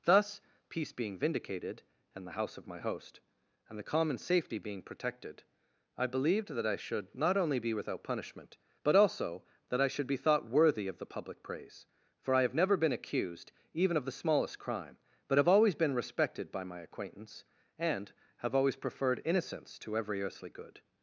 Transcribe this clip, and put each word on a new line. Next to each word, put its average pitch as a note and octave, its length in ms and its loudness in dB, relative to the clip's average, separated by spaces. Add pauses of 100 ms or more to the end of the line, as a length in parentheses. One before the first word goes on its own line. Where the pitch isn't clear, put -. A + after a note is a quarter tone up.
Thus G3+ 380 4 (280)
peace D#3+ 220 -4
being G#2 260 -4
vindicated, G#2 680 -2 (320)
and F#2+ 120 -8
the F2 60 -10
house G#2+ 240 -4
of - 100 -14
my F2 120 -10
host, F#2+ 400 -6 (500)
and G#2+ 80 -10
the G#2+ 60 -8
common D#3 340 0
safety F3 400 -2
being G2 240 -6
protected, - 640 -10 (540)
I B2+ 100 0
believed D3 420 0
that A#2+ 160 -4
I G#2+ 100 2
should G#2 380 -6
not E3+ 240 0
only D3+ 220 2
be A2+ 160 0
without G2+ 300 -4
punishment, - 540 -6 (260)
but D3+ 120 4
also A2+ 480 4 (260)
that B2+ 120 0
I C#3 60 4
should C3 200 -2
be C3+ 100 0
thought D3+ 300 2
worthy B2 400 4
of F#2 120 -6
the - 60 -6
public - 380 -10
praise; D2+ 420 -12 (340)
for - 140 -2
I C3 100 4
have A#2+ 120 0
never F#3 220 2
been D3+ 160 2
accused G2+ 580 -4 (220)
even E3+ 240 2
of C3 80 0
the C3 80 -4
smallest D3 440 0
crime, F2+ 400 -6 (300)
but C3+ 100 4
have C#3+ 120 6
always G3+ 260 6
been C#3+ 200 0
respected A#2+ 540 -2
by F#2+ 140 -6
my F2+ 160 -8
acquaintance, G2 640 -12 (340)
and B2 360 -4 (240)
have A#2+ 180 -2
always C3+ 220 4
preferred B2+ 480 0
innocence D#3 540 -2
to A2 180 -4
every G2+ 260 -2
earthly F#2+ 260 -6
good. E2 300 -14 (240)